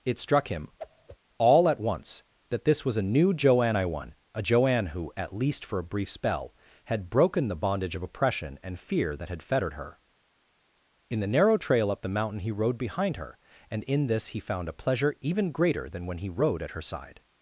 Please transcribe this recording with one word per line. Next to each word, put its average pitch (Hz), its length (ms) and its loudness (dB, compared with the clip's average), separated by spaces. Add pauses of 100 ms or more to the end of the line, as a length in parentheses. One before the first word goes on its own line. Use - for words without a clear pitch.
It 123 140 -2
struck - 300 2
him, 76 220 -6 (680)
all 147 300 8
at 147 120 0
once, 104 420 -4 (260)
that 120 160 -4
this 151 200 2
was 117 120 0
a 104 60 2
new 151 320 4
Joanne 123 420 4
I 95 80 2
won 80 300 -4 (200)
a 110 80 -6
Joanne 120 460 2
who, 80 300 -6
at 92 180 -6
least 131 300 -2
for 98 140 -4
a 85 60 -4
brief 98 240 -4
spell, 76 460 -4 (300)
had 104 260 -4
broken 147 380 4
the 87 80 -2
bondage 95 380 -2
of 87 80 -6
oppression 87 600 -2
and 92 160 -8
fear 101 380 -2
that 80 120 -10
had 85 140 -8
fettered 95 320 -2
her. 78 240 -12 (1120)
In 107 100 -2
the 98 60 0
narrow 185 320 4
trail 113 320 2
up 101 100 -2
the - 80 -6
mountain 104 320 -2
he 107 100 -4
rode 110 280 0
behind 135 380 -4
her, 76 220 -12 (320)
and 107 120 -4
in 143 240 0
this 110 220 0
he 104 120 -6
found 90 280 -4
a 80 40 -6
pleasure 131 480 0
even 175 320 -2
greater 131 360 0
than 87 180 -8
when 87 120 -6
he 95 120 -6
rode 90 320 -2
at 73 80 -8
her 82 100 -8
side. - 400 -8 (200)